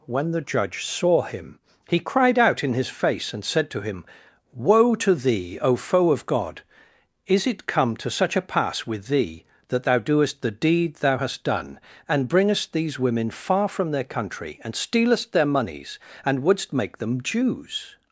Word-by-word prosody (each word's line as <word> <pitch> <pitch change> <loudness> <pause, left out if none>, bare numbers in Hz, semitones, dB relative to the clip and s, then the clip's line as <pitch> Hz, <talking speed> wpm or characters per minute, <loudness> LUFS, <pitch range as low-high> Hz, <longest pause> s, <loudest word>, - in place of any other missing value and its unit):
When 135 +7 -2
the 165 0 -1
judge 145 - -3
saw - - +2
him, - - -11 0.3
he 170 - +2
cried 250 +2 +3
out 235 -9 +5
in 130 -4 0
his 130 0 -1
face - - -2
and 105 -1 -8
said 155 +6 0
to - - -6
him, 100 -5 -8 0.5
"Woe 220 - +5
to 200 -3 +3
thee, 115 - -2
O 125 -1 +3
foe 180 +5 +3
of 145 - +1
God, - - -3 0.6
is 190 0 +3
it 245 -6 -3
come 125 -8 +1
to - - -5
such - - 0
a - - +2
pass - - -2
with 110 -2 -7
thee 90 - -1 0.2
that 125 0 -2
thou 125 -1 +4
doest 145 +3 +1
the 120 -4 -2
deed 165 +8 +1
thou 135 -2 +2
hast - - -4
done 70 0 -3 0.3
and 135 -3 +1
bringest 195 +5 +2
these 160 -4 -2
women 115 -3 0
far 195 - 0
from 190 -4 -3
their 140 -3 -2
country 120 -7 -8
and 115 - -8
stealest 230 -1 +2
their 150 - +3
monies 115 - -3 0.3
and 135 -1 0
wouldst 195 0 +2
make 130 -3 -3
them 120 +3 -3
Jews? 235 - -3
140 Hz, 185 wpm, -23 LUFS, 120-185 Hz, 0.6 s, out